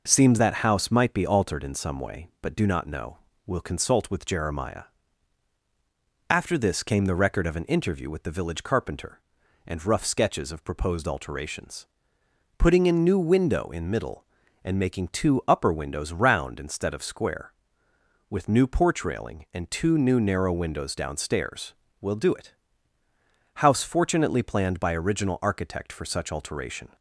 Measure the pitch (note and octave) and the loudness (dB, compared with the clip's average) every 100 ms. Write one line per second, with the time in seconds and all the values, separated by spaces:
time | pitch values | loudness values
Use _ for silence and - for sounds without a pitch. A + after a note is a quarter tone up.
0 | - - C3+ A2+ A2 - A2+ G2+ - A#2+ | 2 6 6 8 4 2 2 2 2 2
1 | B2 G2+ E2 G2+ F2+ C#2+ C#2 C#2 D#2+ C#2 | 2 0 2 2 2 -4 -6 -6 -6 -6
2 | A#1 - E2 _ D#2+ - G#2 F2 - D2 | -8 -12 -16 _ -8 0 0 0 -4 -10
3 | A#1 - _ _ - F2+ - F2 - A#2+ | -10 -16 _ _ -6 -6 -4 -4 2 0
4 | - F#2+ - F2+ D2+ D2 B1+ - - _ | 0 -8 -4 -2 -2 -4 -6 -10 -18 _
5 | _ _ _ _ _ _ _ _ _ _ | _ _ _ _ _ _ _ _ _ _
6 | _ _ _ E3+ - E3 G#2+ E2 - G#2 | _ _ _ 0 2 0 0 0 0 0
7 | F#2+ F2 G2 - E2 D#2+ E2 E3+ - C#2+ | 2 2 2 2 -2 -4 -2 -2 0 -6
8 | C2 D#2+ F2+ E2 E2+ D#2+ - C3 - D2 | -8 -8 -8 -6 -6 -6 0 0 0 -10
9 | - - _ _ _ _ - E2 F2+ G#2+ | -12 -18 _ _ _ _ -10 -6 0 0
10 | - - G#2+ - C#2+ D#2+ - E2 F#2+ F2 | 0 0 0 0 -8 -10 -10 -2 -2 -2
11 | D#2+ C#2 - C#2 D2+ - - - - _ | -4 -6 -8 -8 -8 -10 -14 -18 -18 _
12 | _ _ _ _ _ _ E3+ F3+ F3+ E3+ | _ _ _ _ _ _ 6 6 6 4
13 | E3+ G3 D#3+ F#3+ F3 D#2+ - E2 E2+ G#2+ | 4 4 4 2 4 0 -4 -6 -2 -2
14 | C2 - _ _ _ _ - F#2+ F#2 - | -4 -12 _ _ _ _ -4 -2 -2 -2
15 | F2+ - D#3 C3 - E3 A2+ D#2 C#2+ D2 | -6 0 2 2 4 4 4 0 -4 -6
16 | D2+ E2+ B2+ G2+ C2 A1+ C#2 - E2+ C#2+ | -6 2 4 4 -2 -10 -12 -6 -4 -4
17 | - - G2 - - _ _ _ _ _ | -12 -4 -4 -4 -12 _ _ _ _ _
18 | _ _ _ G2+ - A2 C3 - F3 - | _ _ _ -6 2 4 4 4 2 2
19 | F2 A#1 A1+ D#2 - F2+ E2+ - E3 D#3+ | -4 -6 -10 -14 -12 -10 -8 -2 2 4
20 | B2+ B2+ G#2 F#2 F#2 F2 E2 D2 C#2 - | 4 4 4 2 2 0 -2 -4 -6 -6
21 | C2+ C#2+ - A2 C2+ - - _ _ _ | -6 -6 -2 -2 -2 -8 -16 _ _ _
22 | G2 G#2 F3+ - - _ _ _ _ _ | -6 0 0 0 -8 _ _ _ _ _
23 | _ _ _ _ _ - D3 C3 - E3+ | _ _ _ _ _ 2 4 4 0 0
24 | F3 E3+ C#3+ B2 - G#2+ F#2 F2 F2+ E2 | 2 2 2 0 0 0 0 0 -2 0
25 | F2 G2+ G2 F2 G2+ - E2+ - - - | -2 -2 -2 -2 -2 -4 -8 -10 -12 -14
26 | E2 F2 - D#2 - D2+ B1 - A1+ _ | -6 -6 -4 -8 -6 -8 -8 -10 -14 _